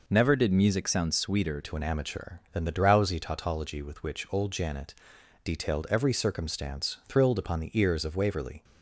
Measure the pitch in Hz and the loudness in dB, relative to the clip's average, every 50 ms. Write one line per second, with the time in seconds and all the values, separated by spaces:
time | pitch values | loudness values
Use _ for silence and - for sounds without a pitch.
0 | _ _ 98 107 120 135 143 127 127 101 92 95 101 104 92 95 - - - 95 | _ _ 4 4 6 6 4 4 4 4 6 6 6 6 4 2 -2 0 0 0
1 | 85 82 - - - - 95 101 95 80 73 73 - - - 76 73 78 80 76 | 0 0 -2 -2 -2 0 0 0 0 0 -4 -6 -8 -6 -6 -4 -2 -2 -2 -2
2 | 73 - - - - - 87 - _ _ - - 82 80 80 90 92 98 104 107 | -4 -6 -8 -10 -10 -12 -16 -18 _ _ -6 -4 -4 -2 0 4 6 6 6 6
3 | 104 90 90 80 - - 80 - - 87 80 80 78 - - 73 71 73 73 - | 6 2 -2 -6 -4 -6 -8 -4 -4 -4 -4 -4 -4 -6 -8 -8 -10 -10 -12 -8
4 | - 78 71 - - - - 98 101 101 - - 87 80 71 69 71 - - - | -8 -8 -6 -8 -8 -4 -4 -2 -2 -2 -4 -4 -4 -4 -4 -6 -10 -12 -18 -20
5 | _ - - - - _ _ _ _ - 82 - - - 76 73 - - 104 110 | _ -20 -20 -20 -20 _ _ _ _ -6 -4 -4 -2 -2 -2 -2 0 -2 -2 0
6 | 135 139 120 - - 107 - - 82 78 - - 76 69 69 69 - - - - | 2 0 0 0 -2 -2 -2 -2 -6 -6 -6 -6 -6 -8 -6 -6 -8 -8 -8 -10
7 | _ - - 135 131 127 120 101 - - 87 80 80 - - 113 101 92 85 78 | _ 0 4 4 4 4 2 0 -2 -2 -4 -4 -4 -2 0 2 2 2 2 0
8 | 76 78 82 95 101 104 92 78 65 - - - _ _ _ _ | -2 -4 -2 0 -2 0 -2 -4 -8 -8 -12 -14 _ _ _ _